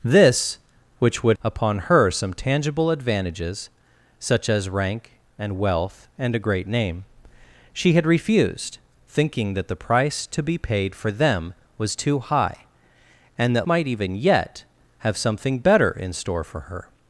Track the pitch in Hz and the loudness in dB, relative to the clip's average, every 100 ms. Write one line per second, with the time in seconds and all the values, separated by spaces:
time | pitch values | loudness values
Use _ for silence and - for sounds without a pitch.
0 | 117 180 156 123 - - _ _ _ _ | 6 8 8 6 -4 -10 _ _ _ _
1 | 117 - 117 110 113 - 110 101 - 170 | 0 2 2 2 -2 -2 -2 -2 2 4
2 | 101 - 98 87 131 139 147 151 165 156 | 4 2 -6 -4 -2 -2 -2 -2 -2 -2
3 | 123 104 92 87 85 98 - _ _ _ | -2 -2 -2 -4 -8 -8 -14 _ _ _
4 | _ _ - 117 - 107 95 98 95 110 | _ _ -2 0 2 -2 0 -2 -2 -4
5 | - _ _ - 104 95 101 85 92 - | -10 _ _ -10 -8 -2 0 0 -2 -8
6 | - - 127 117 107 95 101 120 101 87 | -20 -6 -4 -2 -2 -2 -2 -2 -2 -4
7 | 95 - - - - - - - 185 165 | -12 -20 -20 -20 -20 -20 -18 0 2 4
8 | 160 165 - 220 101 - - - _ _ | 2 0 2 2 2 -2 -14 -16 _ _
9 | _ - 151 - 104 95 92 90 - 120 | _ -2 -2 -2 -2 -4 -4 -8 0 0
10 | 143 - - - 147 170 - 107 98 - | 2 -4 -8 -6 -4 -6 -2 -2 -2 -4
11 | 110 104 151 98 85 - _ - 107 - | -6 0 0 0 -4 -14 _ -6 -6 -2
12 | 147 143 - 147 92 - _ _ _ _ | -2 -2 0 0 0 -4 _ _ _ _
13 | _ _ _ - 120 120 107 170 143 110 | _ _ _ -2 0 2 2 0 0 -2
14 | 98 95 156 143 - - - _ _ _ | -4 0 2 2 0 -12 -20 _ _ _
15 | 110 101 120 107 135 131 180 208 107 - | -4 -2 -2 -2 -2 0 4 4 2 0
16 | 92 85 - 87 80 85 - 87 - _ | -8 -8 -4 -4 -4 -10 -10 -12 -14 _